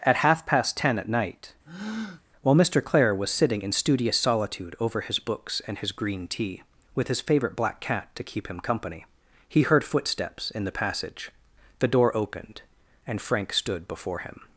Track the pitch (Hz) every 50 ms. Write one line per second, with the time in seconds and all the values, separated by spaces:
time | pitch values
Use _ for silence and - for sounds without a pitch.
0 | - 131 123 - - 151 160 165 - - 156 131 117 - - - - 143 120 104
1 | - 107 113 117 107 87 - _ - - _ _ _ 147 170 185 202 214 220 226
2 | 220 196 175 - _ _ _ _ - 135 139 160 180 - - 143 - - - 156
3 | 127 110 101 95 98 - - - 165 131 110 107 95 101 101 - - - 139 123
4 | 123 113 - - - 131 117 110 107 98 - - 92 85 - - 117 113 - 110
5 | - - 101 - - - 107 - _ - - - - - 101 - - 95 - -
6 | 113 104 101 92 87 - - - 113 95 92 - - _ _ _ _ _ - 135
7 | 123 - - - - - 151 143 123 - - - 117 104 - - - - 123 98
8 | - _ _ - - - - 107 - - 92 87 - - 117 110 - 87 85 82
9 | - _ _ _ _ _ _ _ _ _ - 156 131 - 156 143 - - - 139
10 | - - - - 90 - - - - - - 110 101 95 - - 110 101 - -
11 | - 85 - - - - _ _ _ _ _ _ - - _ _ - 120 131 127
12 | 120 117 - 110 107 - - - - - - - - _ _ _ _ _ _ _
13 | _ - 113 104 - - 123 104 98 - - - - - 98 85 87 - 87 -
14 | - 98 87 - - - - - - _ _